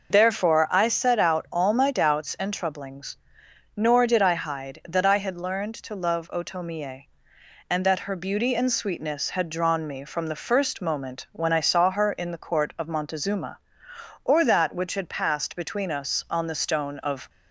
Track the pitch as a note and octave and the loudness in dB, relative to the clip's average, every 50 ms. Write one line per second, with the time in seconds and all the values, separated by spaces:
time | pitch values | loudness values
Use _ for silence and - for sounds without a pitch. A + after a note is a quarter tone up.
0 | _ _ - G3+ A3 A3+ G#3+ - - E3+ D#3 D#3 D#3+ - F3 F#3+ A3 A#3 A3+ - | _ _ 6 6 6 6 4 2 2 4 4 4 4 4 4 2 2 2 0 0
1 | - B3 A#3+ A3 F#3 E3 D#3+ D#3+ - - - F3 F3+ G3+ A3 B3 C4+ C#4+ C4+ G3 | 2 2 4 4 4 2 2 0 -2 -4 -2 0 2 2 4 2 2 2 2 2
2 | E3 D3+ D3 D3+ D3+ - - - F#3+ G#3 G3+ - - D#3+ D3 D3 C#3 C3+ C3+ C#3 | 2 2 2 2 -2 -6 -6 -6 -4 -6 -4 -4 -6 -6 -6 -6 -10 -10 -12 -12
3 | - - - _ _ _ - - - - - - _ _ _ G#3 G#3+ A#3 A#3+ B3 | -12 -14 -14 _ _ _ -20 -20 -20 -20 -20 -20 _ _ _ 0 4 4 6 6
4 | B3 A3+ A#3+ G#3+ G3+ F#3 E3+ E3 - D#3+ C#3+ C3+ C3+ C3+ C3 - _ - D#3+ F#3 | 6 4 4 4 4 4 2 0 -2 -6 -6 -6 -8 -10 -12 -12 _ 0 0 4
5 | F#3 G3 G3 G#3 F#3+ G3+ F3+ F3 F3 F#3 F#3+ F#3+ G3+ G#3+ A3 - - - G#3+ F#3+ | 4 4 4 4 2 -4 -6 -4 -4 -4 -2 -2 -4 -6 -8 -10 -10 -8 -6 -2
6 | F3 E3+ E3+ E3+ E3 - F3 F3 E3+ - - F#3 F3 E3+ E3 D#3+ D3 C3+ C3 C3+ | 0 0 0 0 -2 -4 -6 -6 -6 -6 -8 -6 -6 -6 -6 -6 -6 -8 -8 -12
7 | - _ _ _ _ _ _ - - - - - _ _ F3 F#3 F#3 F#3+ F#3+ F#3 | -16 _ _ _ _ _ _ -20 -20 -20 -20 -20 _ _ -2 2 4 2 2 2
8 | - G3 G3 F3 E3 F#3+ G3 G#3 A3+ B3+ B3 A3+ B3+ B3+ B3 - - G#3 F3 - | 0 -6 -6 -4 -2 -2 0 0 0 0 0 0 0 0 0 -2 -2 -4 -4 -2
9 | D3+ D#3 D3 C#3+ - - - F#3+ F3 D#3+ D#3+ E3 E3+ E3 E3 E3 D#3 D3+ C#3 C3+ | -4 -4 -4 -4 -4 -4 -2 -2 -2 -2 -2 0 2 2 2 0 -2 -4 -6 -8
10 | C#3+ - - E3+ E3 D#3+ D3+ - - - A#3 C#4 C#4 - - - F#3 E3+ D#3 C#3+ | -10 -6 -4 -4 -2 -2 -4 -6 0 2 2 2 2 0 -4 -4 -2 -2 -2 -2
11 | C3+ C3 B2+ - - _ _ - E3 E3 E3 D#3+ D#3+ - - F3 F3 F#3 F#3 G3+ | -4 -6 -8 -10 -14 _ _ -2 0 2 2 2 2 2 4 4 4 4 4 2
12 | G#3 G#3 - - F3 F3 E3+ - - - F3 D#3 D3+ D3 - - D#3 D#3 E3 D#3 | 0 0 0 -2 -4 -6 -6 -8 -6 -2 0 0 0 0 -4 -8 -6 -2 -2 -4
13 | D3+ - D#3+ D3+ C#3+ F#3+ G#3 F#3+ C#3+ B2+ D3 _ _ _ _ _ - - - - | -4 -4 -6 -4 -2 -2 -2 -2 -4 -8 -10 _ _ _ _ _ -20 -18 -16 -16
14 | - - - - _ - C#4+ E4 D#4+ B3 G#3 F3 E3 C#3+ - F3 F3+ F3+ - G3+ | -16 -18 -20 -6 _ 4 4 4 6 6 4 4 4 0 0 -4 -4 -2 -4 -6
15 | F3+ - - - G3 E3 D3+ D3 - - - - D#3+ - - G3+ G3 F3+ D3+ C#3+ | -6 -6 -4 -2 0 0 0 -2 -4 -8 -6 -8 -8 -4 -4 -4 -2 -2 -4 -4
16 | C#3+ - - - - - F3 E3+ E3 E3 D#3 - - - E3 D3+ C#3+ C#3+ C#3+ C#3+ | -4 -4 -6 -6 -4 -2 -2 -2 -2 -2 -4 -4 -2 0 0 0 0 -4 -6 -4
17 | - D3 C#3 C3+ - - _ _ _ _ | -4 -4 -4 -4 -8 -18 _ _ _ _